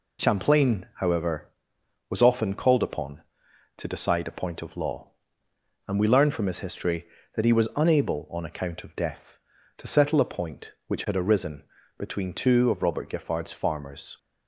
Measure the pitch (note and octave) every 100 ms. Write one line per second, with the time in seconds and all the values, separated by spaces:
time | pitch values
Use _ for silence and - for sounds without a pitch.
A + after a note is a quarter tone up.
0 | _ - B2+ G2+ - D3+ C3+ G2+ - -
1 | F#2 E2+ E2 D#2 - _ _ _ _ _
2 | _ G2 B2 A#2+ G2+ F#2+ C3 B2+ G2 -
3 | C#2+ C#2+ _ _ _ _ _ - - F2+
4 | - E2+ E2 - F2+ E2 E2 F2+ D#2 B1
5 | - _ _ _ _ _ _ _ - G2+
6 | G#2+ B2+ D3 - F#2+ F2 F#2 - F2+ E2+
7 | - - _ - A#2 A2+ A2+ - E3 D#3
8 | A2 D2+ - E2+ E2 - F2+ E2+ E2 -
9 | E2 - - - _ _ _ - - -
10 | D3 D3+ B2+ - E2+ D2+ - _ _ F#2
11 | - F#2 F2+ G#2 E2+ D2+ _ _ _ _
12 | - - F#2 F2+ B2+ B2 B2 G2 F2+ D#2
13 | C2+ E2+ - E2 E2 - F2+ D2+ C#2 C#2
14 | - - _ _